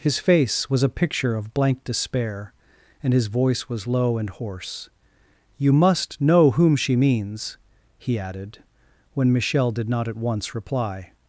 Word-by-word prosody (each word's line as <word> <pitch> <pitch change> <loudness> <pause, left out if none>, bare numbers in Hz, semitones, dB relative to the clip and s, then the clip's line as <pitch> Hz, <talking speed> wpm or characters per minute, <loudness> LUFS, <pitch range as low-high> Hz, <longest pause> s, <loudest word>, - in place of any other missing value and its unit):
His 150 -4 +1
face 160 - +3
was 135 -2 0
a 135 - +3
picture 130 -5 -1
of 110 0 -8
blank 135 -2 0
despair, 110 -5 -4 0.5
and 130 -2 +1
his 125 -3 +2
voice 125 +2 -1
was 115 -3 -6
low 125 -1 0
and 105 -3 -5
hoarse. 95 -2 -9 0.7
'You 140 -1 +3
must 170 -2 +3
know 155 -1 +6
whom 165 +1 +4
she 130 -2 +1
means,' 110 -5 -1 0.4
he 120 -2 -3
added, 95 +2 -11 0.5
when 130 -2 +2
Michel 125 +1 +1
did 115 0 -5
not 120 -1 -2
at 115 - -7
once 115 -3 -4
reply. 100 -4 -5
120 Hz, 160 wpm, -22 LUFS, 110-135 Hz, 0.7 s, know